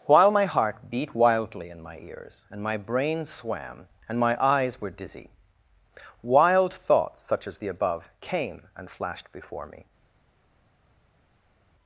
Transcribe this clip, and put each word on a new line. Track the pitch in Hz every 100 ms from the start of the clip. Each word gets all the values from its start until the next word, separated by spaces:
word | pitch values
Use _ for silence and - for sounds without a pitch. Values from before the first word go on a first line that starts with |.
While | - 151 196
my | 208
heart | 196 143 110 - -
beat | 120 107
wildly | 117 117 113 113 101 85
in | 85
my | 80 82
ears, | 85 - - - _
and | 104
my | 107 107
brain | 98 123 147 160
swam, | 151 - 113 92 65 - 92 _ -
and | 117
my | 117 117
eyes | 135 139 131 -
were | 101
dizzy, | - 90 - - _ _ _ _ _ _ - - -
wild | 117 131 170 185 185
thoughts | - - 131 - -
such | - 107 -
as | 90
the | 101
above | 90 95 85 - _
came | - 180 120 80 - -
and | 90
flashed | - 90 85 -
before | - - 82 76
me. | 82 - _ _ _ _ _ _ _ _ _ _ _ _ _ _ _ _ _ _ _